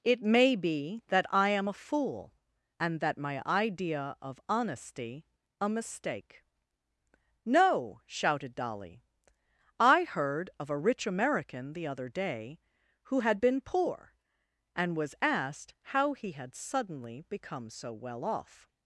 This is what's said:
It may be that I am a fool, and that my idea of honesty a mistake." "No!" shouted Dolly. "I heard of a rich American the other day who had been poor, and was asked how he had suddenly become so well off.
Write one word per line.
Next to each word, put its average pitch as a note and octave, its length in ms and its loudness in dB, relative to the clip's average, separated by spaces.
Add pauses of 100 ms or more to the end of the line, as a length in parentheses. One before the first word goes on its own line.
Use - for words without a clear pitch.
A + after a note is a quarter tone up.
It A#3+ 200 4
may A#3+ 320 6
be E3 520 -2
that F#3 240 2
I G3 180 4
am G3+ 200 0
a G3+ 60 -4
fool, F#3 600 -4 (460)
and E3 220 0
that D#3 160 2
my C#3+ 300 -4
idea E3 720 0
of C3+ 260 -10
honesty D#3 800 -4 (340)
a G3+ 100 0
mistake." G3+ 720 -6 (1000)
"No!" A#3 600 4
shouted C#3+ 500 -2
Dolly. A2 460 -6 (800)
"I C#4+ 240 8
heard D#3 560 -2
of D3 100 -8
a D3 80 0
rich F#3 300 0
American F#3 680 -2
the E3+ 140 -6
other C3 220 -6
day C#3+ 500 -6 (460)
who C4 160 0
had G#3+ 200 4
been C4 200 4
poor, - 540 -2 (600)
and F3 200 -2
was D#3 260 -4
asked E3 600 -2
how C#4 320 0
he G3+ 200 -8
had C3 220 -12
suddenly C#3+ 680 -6
become B2 500 -10
so B2 220 -10
well A#2+ 300 -10
off. - 460 -8 (160)